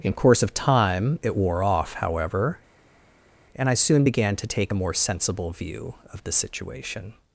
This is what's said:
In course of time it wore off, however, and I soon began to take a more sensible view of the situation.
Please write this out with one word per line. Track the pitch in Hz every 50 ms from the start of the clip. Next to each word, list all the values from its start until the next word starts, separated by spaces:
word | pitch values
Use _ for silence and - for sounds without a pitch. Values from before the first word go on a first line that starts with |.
| -
In | 95 95
course | - - 131 120 -
of | 120 98 -
time | - - - 135 123 107 95 90 92 104 135 156 -
it | - 113 87
wore | 101 98 90 85 87
off, | 95 101 95 80 80 - -
however, | - - 90 82 82 80 82 - 95 107 151 180 - _ _ _ _ _ _ _ _ _ _ _ _ _ _ _ _ _ _ _
and | - 135 131
I | 123
soon | - - - 156 147
began | 139 135 117 127 110 101 104
to | - -
take | 113 - 110 101 -
a | 104
more | 95 92 87 80
sensible | - - - 98 90 - - 92 87 87 82
view | 85 - 90 87 95 - - - - - - -
of | - - -
the | -
situation. | - - - - - - - - - 135 135 - - - 95 107 113 _ _ _